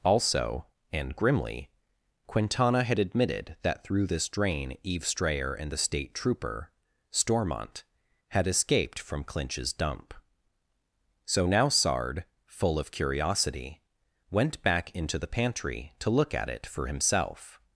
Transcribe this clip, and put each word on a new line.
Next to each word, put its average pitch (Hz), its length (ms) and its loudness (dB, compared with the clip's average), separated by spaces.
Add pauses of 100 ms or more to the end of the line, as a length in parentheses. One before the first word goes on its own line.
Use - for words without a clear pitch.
Also, 62 600 2 (260)
and 67 240 -4
grimly, 65 540 2 (580)
Quintana 123 560 2
had 113 160 2
admitted 98 600 0
that - 220 -2
through 98 240 0
this 85 220 0
drain 73 540 0
Eve 87 220 -2
Strayer 71 480 0
and 76 180 -6
the - 60 -4
State - 360 -2
Trooper, - 580 -4 (400)
Stormont, 85 720 0 (460)
had 92 180 4
escaped 92 520 2
from 73 260 -4
Clinch's 67 480 -4
Dump. - 400 -4 (1120)
So 92 200 0
now 104 240 4
Sard, 65 560 0 (200)
full 80 340 0
of 73 120 -4
curiosity, 71 920 -2 (500)
went 127 320 2
back 87 280 2
into 80 280 -2
the - 80 -4
pantry 71 720 -4
to - 100 0
look 135 240 2
at 57 160 -4
it 60 160 -8
for - 220 -6
himself. - 720 -2 (140)